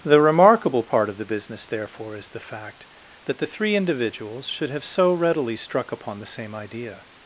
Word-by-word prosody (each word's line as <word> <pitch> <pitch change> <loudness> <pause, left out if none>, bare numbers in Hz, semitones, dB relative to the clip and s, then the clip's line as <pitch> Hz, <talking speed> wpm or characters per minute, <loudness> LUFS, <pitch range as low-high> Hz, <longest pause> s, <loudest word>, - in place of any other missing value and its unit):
The 150 -1 +7
remarkable 160 - +6
part 110 -1 +1
of 105 0 -10
the 110 - -9
business, 110 +1 -5
therefore, 110 0 -8
is 100 - -7
the - - -12
fact, - - -14 0.4
that - - -4
the - - -2
three 215 -1 -1
individuals 125 - -3
should 150 -4 -3
have 150 -1 -6
so 180 +1 +3
readily 165 -9 0
struck - - -4
upon 105 -1 -9
the 110 - -13
same 110 0 -8
idea. 105 -1 -11
115 Hz, 190 wpm, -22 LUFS, 110-160 Hz, 0.4 s, The